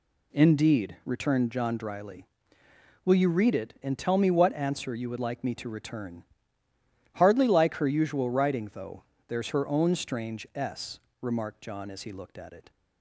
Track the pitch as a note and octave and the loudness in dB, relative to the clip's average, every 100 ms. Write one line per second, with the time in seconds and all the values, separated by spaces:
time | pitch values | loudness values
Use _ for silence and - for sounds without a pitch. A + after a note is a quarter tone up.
0 | _ _ _ C#3 D#3+ D3 D#3 C#3 F#2+ - | _ _ _ 4 6 6 4 4 0 -10
1 | - B2 D3+ C3 A#2+ B2+ A#2 A2+ A2 G2+ | -8 -4 0 0 0 -2 -4 -4 -6 -10
2 | G#2 F2+ - _ _ _ _ _ _ _ | -12 -16 -20 _ _ _ _ _ _ _
3 | - F#3 F3+ E3+ A3+ B2+ A2 - C3+ C3+ | 2 4 4 4 2 2 -4 -8 -6 -2
4 | - F#3+ F#3+ E3+ F3 D3 C#3 C#3+ - A#2 | 0 2 4 6 4 4 -4 -4 -6 -6
5 | B2 A#2+ A#2+ A#2+ B2+ A2+ A#2+ A2 - A2+ | -6 -4 -4 -4 -6 -6 -8 -10 -10 -10
6 | G2 F2 _ _ _ _ _ _ _ _ | -10 -14 _ _ _ _ _ _ _ _
7 | _ - F#3 A#3 B3+ F3 E3 - C#3+ D3+ | _ 4 4 6 4 4 4 2 0 0
8 | D#3 C#3+ B2 B2+ C#3+ B2+ G#2 G#2 F#2 F#2 | 0 0 0 0 0 -2 -6 -12 -14 -14
9 | _ _ _ A#2 A2+ C#3+ C#3 D3 E3+ F3+ | _ _ _ -8 -2 -4 -2 0 0 -2
10 | - A#2+ A2+ A2 - C#3+ B2 - - - | -4 -8 -6 -10 -12 -8 -8 -8 -16 -16
11 | _ _ A#2+ A#2 G#2+ _ - G2+ G2+ G2 | _ _ -4 -4 -6 _ -14 -12 -12 -12
12 | A2 F#2+ F2+ - F2 F2 _ _ _ _ | -12 -14 -14 -16 -18 -20 _ _ _ _